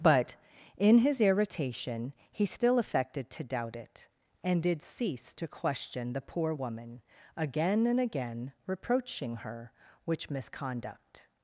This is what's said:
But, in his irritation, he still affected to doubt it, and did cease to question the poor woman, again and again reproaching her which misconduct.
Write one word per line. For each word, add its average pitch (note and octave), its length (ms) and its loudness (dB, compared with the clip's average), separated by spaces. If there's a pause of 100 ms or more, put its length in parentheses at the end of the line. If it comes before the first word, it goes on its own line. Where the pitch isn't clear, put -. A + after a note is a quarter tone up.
But, D3 340 6 (420)
in A3 220 8
his B3+ 220 4
irritation, C#3+ 920 0 (180)
he - 140 0
still A#3+ 340 2
affected - 520 -2
to - 120 -10
doubt A#2 320 -4
it, - 320 -14 (360)
and F3+ 200 2
did E3+ 180 0
cease - 540 -4
to D#3+ 120 -6
question B2+ 680 -4
the C3+ 80 -4
poor D#3+ 320 -2
woman, A#2+ 500 -6 (340)
again E3+ 500 0
and B3 140 2
again B2+ 520 -4 (140)
reproaching F#3 720 -2
her A#2 340 -10 (340)
which - 240 -4
misconduct. B2+ 1000 -8 (160)